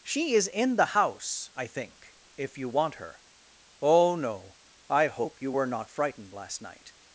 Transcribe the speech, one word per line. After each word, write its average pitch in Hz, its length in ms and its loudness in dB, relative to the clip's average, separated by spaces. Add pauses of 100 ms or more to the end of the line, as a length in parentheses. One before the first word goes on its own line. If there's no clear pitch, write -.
"She 294 320 -2
is 202 140 4
in 233 300 0
the 196 200 4
house, 156 600 0
I 127 120 -6
think, - 500 -12 (200)
if 135 200 -8
you 127 120 -6
want 143 260 0
her." - 260 -16 (600)
"Oh 175 340 6
no. 104 400 -6 (340)
I 147 180 4
hope 135 340 -4
you 135 100 -4
were 135 180 0
not 113 240 -6
frightened 123 440 -4
last 98 280 -12
night. - 320 -18 (200)